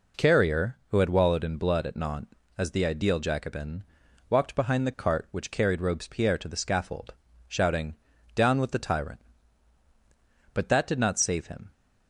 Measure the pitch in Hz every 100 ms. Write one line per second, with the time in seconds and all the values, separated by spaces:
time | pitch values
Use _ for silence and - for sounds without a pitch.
0 | _ - 147 160 87 78 104 - _ 101
1 | 90 90 90 85 82 78 90 85 76 -
2 | 78 73 73 _ _ - 90 98 87 78
3 | 98 85 80 76 78 73 76 87 - _
4 | _ _ _ 123 139 - 117 127 131 -
5 | 87 80 - 92 - - 104 87 90 85
6 | - - 113 85 80 82 - 95 - -
7 | - - _ - - - 90 82 78 -
8 | _ _ _ - 120 131 131 127 - 78
9 | 71 - _ _ _ _ _ _ _ _
10 | _ _ _ _ _ - 92 131 - 135
11 | 110 92 - 85 - - - _ _ _